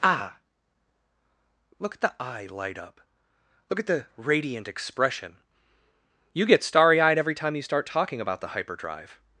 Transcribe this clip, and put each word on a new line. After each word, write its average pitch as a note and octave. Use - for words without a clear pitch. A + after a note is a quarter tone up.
Ah! C3
Look G3+
at -
the -
eye A#2+
light F#2+
up! F2
Look F#3+
at A3
the D#3+
radiant C3
expression! -
You F#3
get G#3+
starry D#3+
eyed D#3+
every D#3
time D3+
you D3
start C#3+
talking D#3
about G2
the F2
hyperdrive!" E2+